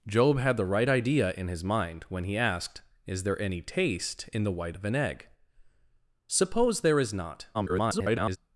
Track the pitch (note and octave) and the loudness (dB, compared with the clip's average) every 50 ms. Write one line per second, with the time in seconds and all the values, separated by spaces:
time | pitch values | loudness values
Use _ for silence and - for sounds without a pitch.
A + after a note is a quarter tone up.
0 | _ G#2 G2+ A2+ B2 D3 C#3+ C3+ B2+ C3+ B2 A2 G2 F#2 G2 G#2+ A#2+ C3+ C3+ B2+ | _ 0 4 4 6 6 4 4 2 2 2 2 0 2 2 2 4 4 2 2
1 | A2 B2 D3+ C#3+ G#2+ F#2 - F#2 F#2 F2+ F2+ D#2+ F2 F#2+ G#2+ A2+ F2+ F2 D#2+ D#2+ | 2 2 2 2 2 0 -2 -4 -4 -4 -4 -4 -2 0 0 0 -2 -4 -6 -12
2 | - - F#2 F#2 F2 F#2+ G2+ G#2+ A#2+ A2 F2+ F2 - - - - - _ _ _ | -10 -8 -6 -6 -4 -4 -2 0 0 0 0 -2 -6 -10 -12 -16 -20 _ _ _
3 | _ - F#2+ F#2+ F#2 G2+ F#2+ - G#2 G2 F#2 F2 D#2+ - - F3+ F#3+ D3+ G#2 F2 | _ -6 -6 -4 -2 -2 -2 0 -2 -4 -4 -4 -8 -6 -2 -2 0 0 -2 -4
4 | - - - - - - - A2+ G#2 G#2 F#2 E2+ E2+ E2+ E2+ F#2 G2+ G#2 A#2 C#3+ | -6 -8 -8 -10 -12 -6 -4 -2 0 0 -2 -4 -6 -8 -8 -6 -4 -2 -2 0
5 | C#3+ F#2 C#2 - - - - _ - _ _ - - - _ _ _ _ _ _ | -2 -2 -4 -8 -14 -20 -20 _ -20 _ _ -20 -20 -20 _ _ _ _ _ _
6 | _ _ _ _ _ - - - F#3+ F#3 - A3+ A#3+ B3 G#3+ - - E3 D3+ D3 | _ _ _ _ _ -2 2 2 2 2 4 2 2 2 2 2 2 4 4 4
7 | C3 A2 G2+ F#2+ E2+ E2 D2 - - - _ A2 G2+ F#2 F2+ F#2+ A2 A2+ - G#3+ | 2 0 -2 -4 -6 -6 -10 -14 -18 -6 _ -2 0 0 2 2 2 2 0 0
8 | G2 G2+ A#2 G#2 G#2 G#2+ F#2 _ _ _ _ | 2 2 2 2 2 -2 -2 _ _ _ _